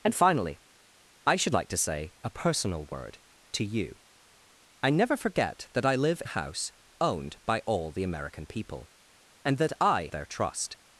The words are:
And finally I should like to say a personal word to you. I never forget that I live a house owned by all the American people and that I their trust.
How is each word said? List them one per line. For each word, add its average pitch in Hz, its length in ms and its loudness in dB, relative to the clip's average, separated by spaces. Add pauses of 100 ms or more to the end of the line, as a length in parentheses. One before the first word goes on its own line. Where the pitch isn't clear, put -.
And 127 120 2
finally 123 420 4 (680)
I 151 100 6
should 180 200 0
like 92 160 2
to 92 80 -4
say 78 360 -2 (100)
a - 80 -4
personal 87 580 -2
word 64 300 -10 (320)
to - 140 -2
you. 104 340 -4 (840)
I 135 80 4
never 220 280 4
forget - 560 -2
that 120 120 0
I 135 120 4
live 156 260 0
a - 120 -10
house - 380 -6 (260)
owned 82 460 0
by 113 220 0
all 85 260 -2
the 95 120 -2
American 76 420 -6
people - 420 -10 (560)
and 139 140 0
that 156 220 0
I 127 280 2
their 71 180 -6
trust. - 520 -4 (220)